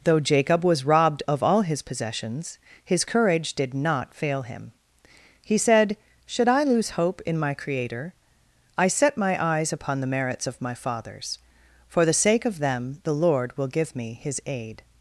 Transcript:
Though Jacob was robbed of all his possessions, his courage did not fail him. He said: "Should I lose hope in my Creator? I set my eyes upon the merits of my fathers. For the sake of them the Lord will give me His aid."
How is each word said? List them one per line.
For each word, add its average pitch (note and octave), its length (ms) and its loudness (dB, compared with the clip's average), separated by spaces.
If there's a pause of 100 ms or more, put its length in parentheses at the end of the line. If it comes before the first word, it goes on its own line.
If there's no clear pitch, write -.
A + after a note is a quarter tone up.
Though D#3+ 160 4
Jacob D3+ 440 2
was E3 220 2
robbed D#3 420 4
of C#3+ 160 0
all F#3 180 4
his D#3+ 200 -2
possessions, A#2 760 -8 (260)
his F3+ 220 0
courage F3+ 480 2
did C3 200 -2
not C#3 400 -2
fail C#3 280 -4
him. A2+ 300 -14 (760)
He G#3+ 120 2
said: G#3+ 400 4 (280)
"Should - 220 0
I C4 160 4
lose A#3+ 280 2
hope F3 340 -2
in E3 120 -2
my D3 160 -2
Creator? C3 600 -6 (640)
I F#3 100 4
set C#4+ 300 2
my F#3+ 260 0
eyes D#3+ 280 0
upon C#3 280 -4
the C3 80 -2
merits C3 400 -4
of B2+ 160 -8
my B2 120 -6
fathers. A2 680 -8 (480)
For E3+ 180 4
the D#3+ 80 2
sake A3 320 2
of F#3+ 140 -4
them C3 440 -2
the D#3+ 100 -2
Lord D3 440 0
will C3+ 100 -2
give D#3 280 -4
me A2+ 240 -8
His C#3+ 260 -6
aid." A2+ 380 -10 (180)